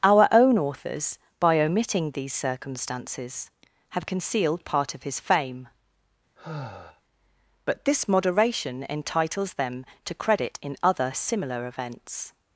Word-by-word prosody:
Our 205 +2 +9
own 245 +2 +8
authors, 145 0 -3 0.2
by 165 -2 +5
omitting 170 0 +1
these 135 -1 -6
circumstances, 130 -1 -5 0.4
have 180 -2 -4
concealed 180 -3 -1
part 145 -2 -1
of - - -16
his 140 -3 -4
fame; 130 -4 0 2.0
but - - -3
this 285 -5 +2
moderation 190 - +2
entitles 160 +6 -2
them 130 -1 -4 0.2
to 170 - -5
credit 215 +5 0
in 140 -1 -7
other 155 -8 +3
similar 130 - -2
events." 125 -1 -9
150 Hz, 115 wpm, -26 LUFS, 130-190 Hz, 2.0 s, Our